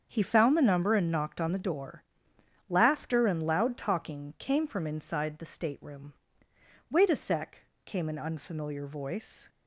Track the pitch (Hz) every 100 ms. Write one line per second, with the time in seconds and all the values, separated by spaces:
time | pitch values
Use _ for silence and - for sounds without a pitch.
0 | _ - 196 226 240 320 247 175 180 220
1 | 170 165 151 - 165 185 185 151 135 -
2 | _ _ _ _ _ _ _ 175 233 302
3 | - 240 226 170 165 160 240 240 - 175
4 | - 143 143 - - 277 311 196 156 156
5 | - 156 151 151 160 - 156 143 147 139
6 | 139 _ _ _ _ _ _ - _ 294
7 | 403 285 - 160 151 - _ _ - 190
8 | 160 151 147 160 - 156 151 143 143 147
9 | 139 196 - - - _